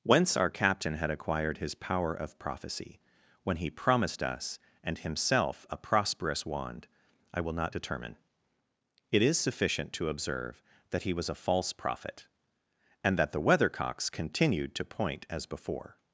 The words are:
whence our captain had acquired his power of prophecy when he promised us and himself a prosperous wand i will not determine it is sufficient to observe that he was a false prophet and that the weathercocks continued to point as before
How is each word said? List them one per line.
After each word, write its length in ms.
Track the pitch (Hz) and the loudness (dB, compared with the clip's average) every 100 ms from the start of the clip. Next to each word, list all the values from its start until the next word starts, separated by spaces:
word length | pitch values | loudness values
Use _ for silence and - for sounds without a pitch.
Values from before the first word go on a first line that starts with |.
whence 320 | 107 139 180 | 8 6 6
our 140 | - 90 | 4 2
captain 460 | - 98 92 82 | 4 2 2 -2
had 160 | 78 78 | 0 -2
acquired 480 | 78 - 80 78 73 | -2 0 0 0 -2
his 160 | 78 | -6
power 360 | - - 92 82 | -6 -2 0 0
of 280 | 87 80 _ | -2 -6 _
prophecy 600 | 73 69 - - - - _ _ _ _ | -8 -6 -8 -10 -10 -16 _ _ _ _
when 140 | - 85 | -2 -2
he 120 | 85 | -2
promised 540 | - - 123 95 - | 0 4 4 2 0
us 340 | 65 64 - - _ _ | -4 -4 -8 -12 _ _
and 140 | - 82 | -6 -4
himself 720 | 82 76 - 127 73 - - | -4 -2 0 2 0 -4 -10
a 80 | - | -12
prosperous 680 | - 107 101 - 82 71 | 2 2 2 -2 -2 -2
wand 440 | 80 73 64 58 - _ _ _ _ | -4 -6 -6 -10 -16 _ _ _ _
i 60 | - | -4
will 120 | 82 | -2
not 180 | 82 82 | -2 -2
determine 460 | 85 - 65 60 - _ _ _ _ _ _ _ _ _ | -4 -6 -6 -8 -14 _ _ _ _ _ _ _ _ _
it 100 | 107 | 4
is 160 | 123 165 | 4 2
sufficient 540 | - - 92 - 73 | -2 0 0 0 -6
to 160 | - 80 | -4 -4
observe 560 | 76 82 65 62 60 _ _ _ | -2 -4 -4 -6 -12 _ _ _
that 100 | 90 | -2
he 100 | 104 | 0
was 160 | 87 85 | -2 -2
a 80 | 78 | -4
false 380 | - 92 - | 0 0 0
prophet 540 | - - 60 - - - _ _ _ _ _ _ _ | -4 -6 -6 -10 -14 -20 _ _ _ _ _ _ _
and 140 | 98 90 | 2 4
that 160 | 76 | 2
the 80 | 76 | 2
weathercocks 680 | 90 170 110 - 64 - - | 4 6 4 2 -4 -4 -6
continued 640 | - 80 - 160 85 69 - | -4 -6 2 2 2 -2 -6
to 100 | - | -8
point 400 | - 95 67 - | -2 -2 -2 -6
as 180 | 80 - | -8 -8
before 520 | - - 73 - - _ | -8 -6 -6 -8 -20 _